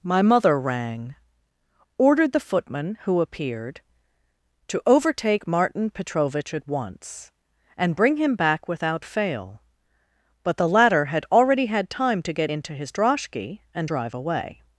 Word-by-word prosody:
My 185 +1 +2
mother 220 -10 +5
rang, 120 -2 -5 0.9
ordered 295 +3 +5
the 305 - +2
footman, 180 - -4
who 185 -3 +1
appeared, 130 -7 -5 0.9
to - - -3
overtake 250 -7 +3
Martin 185 +5 0
Petrovitch 150 -8 -4
at 150 -2 -7
once 130 -10 -8 0.4
and 175 -2 -1
bring 240 +8 +4
him 300 -4 +1
back 155 -3 0
without 165 -1 -3
fail, 120 - -5 0.8
but 175 -2 0
the 175 -2 +1
latter 210 -7 +6
had 155 0 -3
already 260 +3 +6
had 210 -5 -2
time 245 -9 -1
to 165 - -4
get 160 -1 -2
into 150 +1 -7
his 140 -2 -10
droshky 215 - -2
and 170 -2 -5
drive 135 -7 -4
away. 125 - -6
170 Hz, 140 wpm, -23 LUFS, 145-220 Hz, 0.9 s, latter